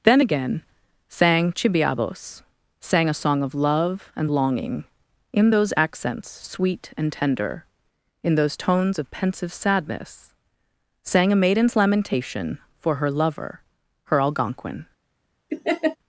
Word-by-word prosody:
Then 240 Hz, +5 st, +8 dB
again 155 Hz, -, +1 dB, 0.5 s
sang 170 Hz, 0 st, +4 dB
Chibiabos, 155 Hz, -, -1 dB, 0.4 s
Sang 165 Hz, -1 st, +2 dB
a -, -, 0 dB
song 145 Hz, -1 st, 0 dB
of 135 Hz, 0 st, -4 dB
love 155 Hz, +6 st, 0 dB
and 155 Hz, -1 st, -2 dB
longing, 135 Hz, -3 st, -1 dB, 0.5 s
In 215 Hz, +2 st, +5 dB
those 210 Hz, -2 st, +3 dB
accents 155 Hz, 0 st, -1 dB
sweet 185 Hz, -1 st, -5 dB
and 155 Hz, 0 st, -2 dB
tender, 130 Hz, -8 st, -2 dB, 0.6 s
In 165 Hz, -2 st, +2 dB
those 150 Hz, -1 st, +1 dB
tones 185 Hz, 0 st, +1 dB
of 145 Hz, -, -6 dB
pensive 185 Hz, -2 st, -4 dB
sadness, 195 Hz, -2 st, -3 dB, 0.7 s
Sang 185 Hz, +1 st, +3 dB
a 205 Hz, -, +4 dB
maiden's 215 Hz, +6 st, +3 dB
lamentation 195 Hz, -, 0 dB, 0.2 s
For 160 Hz, -3 st, 0 dB
her 145 Hz, 0 st, 0 dB
lover, 155 Hz, +2 st, -3 dB, 0.4 s
her -, -, +2 dB
Algonquin. 140 Hz, +2 st, -3 dB
165 Hz, 120 wpm, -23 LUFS, 145-190 Hz, 0.7 s, Then